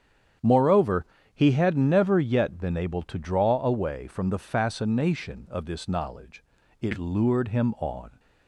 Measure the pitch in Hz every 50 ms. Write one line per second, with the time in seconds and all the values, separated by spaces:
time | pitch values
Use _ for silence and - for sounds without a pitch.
0 | _ _ _ _ _ _ _ _ - 113 123 131 131 147 185 208 170 110 95 87
1 | - _ _ _ _ _ _ - 143 143 131 143 170 185 165 139 135 139 165 196
2 | 202 185 196 180 147 113 120 123 107 - 82 87 92 90 87 82 90 87 85 90
3 | 82 - - 92 78 87 92 95 101 110 123 127 135 127 123 113 92 78 71 64
4 | 62 - - - 92 95 101 98 - - - 117 110 117 - - 110 110 110 120
5 | 143 175 170 - - - - 64 67 - - 90 82 85 85 80 - - 90 85
6 | 76 65 62 - - - - - _ _ _ _ _ _ _ _ - 107 92 92
7 | 85 87 90 101 113 123 123 123 127 110 101 120 120 120 110 - - 71 64 62
8 | 60 57 - _ _ _ _ _ _